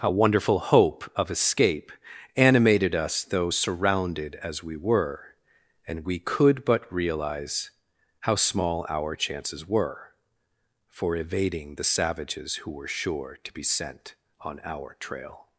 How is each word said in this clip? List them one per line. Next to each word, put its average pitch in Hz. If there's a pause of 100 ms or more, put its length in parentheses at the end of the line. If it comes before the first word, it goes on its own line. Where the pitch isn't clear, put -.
A 107
wonderful 104
hope 92
of 90
escape 92 (440)
animated 113
us 80
though 87
surrounded 90
as 80
we 80
were, 85 (500)
and 80
we 87
could 139
but 117
realize 76 (500)
how 110
small 85
our 78
chances 73
were 95 (760)
for 85
evading 82
the 85
savages 80
who -
were 71
sure 69
to -
be 78
sent - (240)
on 76
our 76
trail. - (100)